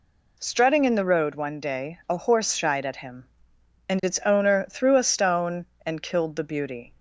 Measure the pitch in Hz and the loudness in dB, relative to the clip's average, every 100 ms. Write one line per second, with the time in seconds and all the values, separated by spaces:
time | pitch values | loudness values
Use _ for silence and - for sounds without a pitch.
0 | _ _ _ _ - - 247 302 269 220 | _ _ _ _ -6 2 4 4 2 2
1 | 185 175 151 143 147 151 143 131 139 170 | 2 2 2 -2 -6 -4 -4 -4 -6 -12
2 | - 175 - 226 208 - 160 139 135 - | -6 -4 2 2 2 -2 0 0 -4 -8
3 | 131 123 - _ _ _ _ _ - 190 | -14 -16 -20 _ _ _ _ _ -4 -2
4 | 185 - 208 202 202 196 190 - 262 269 | -2 -2 2 2 4 2 -2 0 4 4
5 | 240 - 196 175 175 175 175 _ - 160 | 2 0 2 2 -2 -6 -10 _ -8 -8
6 | - 175 160 156 151 151 139 123 120 _ | -2 -2 -2 -6 -6 -6 -6 -10 -14 _